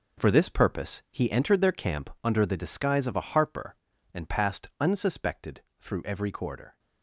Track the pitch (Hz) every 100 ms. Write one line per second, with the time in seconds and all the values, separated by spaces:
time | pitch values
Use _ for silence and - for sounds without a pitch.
0 | _ - 110 120 180 - 101 - 73 -
1 | _ - 127 120 147 196 185 185 95 76
2 | 71 - 117 107 98 90 90 - 139 143
3 | 127 104 - 156 151 - - - _ _
4 | _ 87 82 - 101 - - _ 151 196
5 | 196 - 87 - 78 69 _ _ - 92
6 | - 95 101 - 85 67 - _ _ _